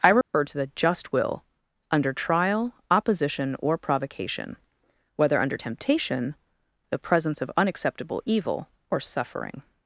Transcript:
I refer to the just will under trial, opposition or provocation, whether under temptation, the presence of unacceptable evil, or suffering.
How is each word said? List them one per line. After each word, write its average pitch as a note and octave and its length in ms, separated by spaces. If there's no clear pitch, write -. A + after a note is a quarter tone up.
I F3+ 60
refer G3+ 360
to - 120
the C#3 180
just - 380
will - 320
under C3+ 220
trial, G3 640
opposition D3 680
or D#3 180
provocation, C3 800
whether D3 240
under C3+ 160
temptation, C3 800
the - 80
presence D#3+ 420
of B2+ 160
unacceptable E3 680
evil, F3+ 440
or - 120
suffering. - 600